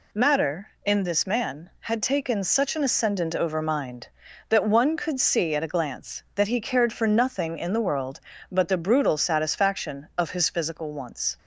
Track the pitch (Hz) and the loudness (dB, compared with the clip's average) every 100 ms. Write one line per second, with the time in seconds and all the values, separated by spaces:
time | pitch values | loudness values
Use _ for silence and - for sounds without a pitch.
0 | _ 208 262 269 147 160 208 _ - 208 | _ 0 2 4 2 -2 -10 _ 0 0
1 | 180 160 - 233 175 143 175 _ - 226 | 2 -2 0 -2 -2 -6 -14 _ -4 -2
2 | - 285 269 208 185 - 277 320 277 - | 0 0 0 -2 0 0 0 0 0 0
3 | 214 202 165 156 165 156 156 151 131 123 | 0 0 -2 0 0 0 0 -2 -4 -10
4 | - _ - - _ 220 202 220 277 320 | -16 _ -20 -20 _ 2 4 4 4 0
5 | - 269 - 240 170 151 156 170 151 123 | -2 -2 0 0 0 0 0 -2 -2 -6
6 | - - _ - 202 240 - 254 233 - | -12 -16 _ -2 0 0 0 2 2 2
7 | 220 214 262 - 165 165 175 220 208 143 | 2 4 2 0 -4 -4 -2 0 0 0
8 | 131 - - - - 180 180 185 165 262 | -2 -8 -16 -20 -4 0 2 0 2 4
9 | 220 151 - 156 156 - 196 190 165 139 | 4 0 0 0 0 0 0 0 -6 -8
10 | 147 - 170 180 - 175 156 160 156 151 | -6 -4 -4 -2 -2 -2 -4 -6 -8 -6
11 | 123 - - - | -10 -6 -6 -6